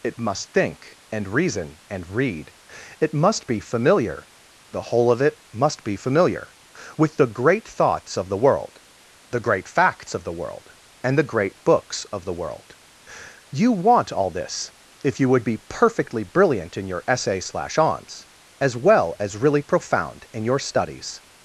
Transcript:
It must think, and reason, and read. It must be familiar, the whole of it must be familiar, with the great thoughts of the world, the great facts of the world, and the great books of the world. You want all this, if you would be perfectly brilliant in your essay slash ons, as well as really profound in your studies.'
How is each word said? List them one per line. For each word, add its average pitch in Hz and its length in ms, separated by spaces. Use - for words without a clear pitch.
It 117 160
must 107 320
think, 123 460
and 107 160
reason, 98 520
and 92 200
read. 98 460
It 156 140
must 160 320
be 110 140
familiar, 117 680
the 92 100
whole 120 300
of 117 100
it 151 180
must 139 320
be 107 120
familiar, 131 600
with 151 200
the 139 100
great 139 400
thoughts 104 500
of 92 120
the 98 80
world, 104 420
the 123 100
great 98 260
facts - 480
of 92 80
the 87 100
world, - 380
and 135 160
the 156 40
great 107 420
books - 480
of 90 120
the 92 80
world. 82 440
You 208 200
want 202 400
all 92 180
this, - 420
if 139 140
you 135 120
would 127 140
be 113 140
perfectly 143 560
brilliant 117 520
in 98 120
your 87 200
essay 123 320
slash - 380
ons, 123 500
as 135 160
well 123 420
as 101 200
really 147 240
profound 92 720
in 110 100
your 127 140
studies.' 76 640